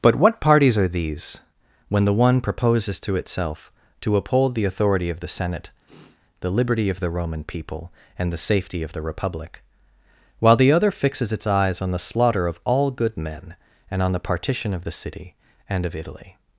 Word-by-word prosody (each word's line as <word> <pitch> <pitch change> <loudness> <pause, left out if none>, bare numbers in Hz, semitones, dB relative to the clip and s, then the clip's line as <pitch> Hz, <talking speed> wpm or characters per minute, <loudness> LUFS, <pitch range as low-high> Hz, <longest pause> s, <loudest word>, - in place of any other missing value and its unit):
But 120 -1 +6
what 215 +8 +4
parties 145 -6 +6
are 95 -3 +3
these, 85 -4 -4 0.5
when 100 0 +2
the 100 - +3
one 125 +4 +4
proposes 115 -6 +1
to 100 -3 -2
itself 85 -3 -3 0.3
to 105 - 0
uphold 130 +5 +1
the 110 -3 0
authority 95 -2 0
of 85 - -9
the 90 - -9
senate, 90 -3 -2 0.7
the 90 - -3
liberty 120 -1 +1
of 95 -1 -4
the 90 -2 -2
Roman 85 -2 -5
people, 80 +1 -10 0.2
and 90 -1 -3
the 85 - -5
safety 90 -2 +2
of 80 0 -8
the 80 - -7
republic, 80 +1 -7 0.8
while 115 +1 +7
the 130 +2 +6
other 175 +7 +4
fixes 140 - -1
its 110 - -3
eyes 100 -3 +1
on 95 - -2
the 90 - -2
slaughter 115 -1 +2
of 85 0 -5
all 140 +3 +1
good 115 -3 -2
men, 80 -2 -9 0.3
and 95 -1 -2
on 95 0 +1
the 90 - -2
partition 105 +6 -3
of 90 -2 -6
the - - -7
city - - -5 0.3
and 95 -3 -3
of 85 - -5
Italy. 80 - -12
95 Hz, 190 wpm, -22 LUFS, 85-115 Hz, 0.8 s, while